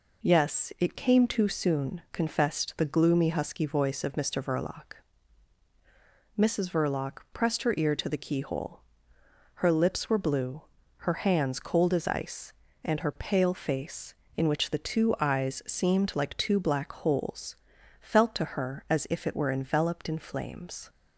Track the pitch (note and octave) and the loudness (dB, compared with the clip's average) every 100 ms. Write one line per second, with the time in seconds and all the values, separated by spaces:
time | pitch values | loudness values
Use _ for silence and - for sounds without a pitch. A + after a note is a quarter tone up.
0 | _ _ E3+ E3+ D3 - - - F3 - | _ _ 4 4 4 -2 -6 -2 -2 0
1 | - B3+ A#3+ - G#3 - F3+ D3+ C3+ E3+ | 4 4 4 2 0 0 0 0 -2 -6
2 | _ - D#3+ - C#3+ - - - D#3 E3 | _ -4 -2 0 0 0 -8 -2 0 4
3 | E3 F3 E3 D#3+ D3+ - D3 D3 C#3 C3+ | 4 6 4 0 -4 -4 -2 0 0 -2
4 | C#3+ C#3+ C#3 C#3 C3+ B2+ - - - - | -4 -2 -4 -4 -4 -4 -6 -10 -18 -20
5 | _ _ _ _ _ _ _ _ _ _ | _ _ _ _ _ _ _ _ _ _
6 | _ _ _ - A3 - F3+ D#3+ D3+ C#3 | _ _ _ 0 0 2 -2 0 0 0
7 | C3+ - - - A#3 - A#3+ - D3+ D3+ | -4 -10 -18 -2 -2 0 -2 0 0 0
8 | - D3+ - C3+ - D#2 - - _ _ | -2 -6 -4 -4 -4 -6 -6 -12 _ _
9 | _ _ _ _ _ - F3 D#3+ F3 - | _ _ _ _ _ 0 2 4 2 0
10 | - A3 E3 C#3 B2+ C#3+ - _ _ _ | -2 0 2 0 -2 -8 -16 _ _ _
11 | - E3 G3+ F3 C3+ C3 - E3+ F3 F3 | -4 0 2 2 2 -2 0 2 4 2
12 | - - - - - _ _ _ - D#3 | 0 -2 -4 -12 -14 _ _ _ -4 -2
13 | D#3 - - F#3+ F3+ F#3 - C3+ - - | -2 -6 0 2 2 0 -2 -4 -4 -12
14 | - _ _ - D#3+ D3 - D3+ - A3+ | -14 _ _ 0 0 0 -2 -4 -2 0
15 | A3+ - D3 C3+ C3+ - - - F3+ F#3 | 2 2 0 2 0 -4 -2 2 4 4
16 | G3 D3 C#3+ - - G3+ F3 C#3+ C#3 - | 2 0 -2 -4 0 2 2 0 -2 -2
17 | D#3+ C#3 - - - - _ _ - - | 0 0 -2 -8 -12 -14 _ _ -20 -20
18 | - G#3+ A3+ - D#3+ - B2+ C#3 - D#3 | 2 4 4 -2 -4 -4 -6 -6 -2 0
19 | - E3+ E3+ - C#3+ C3+ C3 D3+ E3 E3+ | 0 -2 -2 -2 0 -2 0 0 2 -2
20 | - D#3+ - C3+ A#2+ - F3 - - _ | -6 -6 -6 -6 -6 -10 -12 -14 -14 _
21 | _ | _